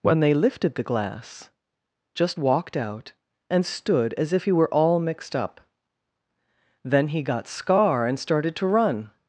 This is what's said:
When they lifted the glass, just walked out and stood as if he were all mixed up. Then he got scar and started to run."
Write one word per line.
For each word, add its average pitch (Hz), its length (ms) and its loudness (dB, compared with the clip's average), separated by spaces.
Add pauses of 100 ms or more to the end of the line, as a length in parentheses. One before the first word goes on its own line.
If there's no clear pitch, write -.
When - 180 4
they 147 140 4
lifted 165 420 0
the 123 80 -6
glass, 107 640 -6 (640)
just 175 260 -2
walked 147 400 0
out 110 360 -8 (360)
and 180 160 2
stood 120 500 0
as 156 180 -2
if 185 120 0
he 196 80 0
were 165 200 2
all 165 260 4
mixed 165 360 -6
up. 117 260 -4 (1200)
Then 139 260 2
he 151 140 -2
got 123 240 -4
scar 180 600 2
and 135 120 -2
started 160 380 -2
to 190 100 -4
run." 180 440 0 (180)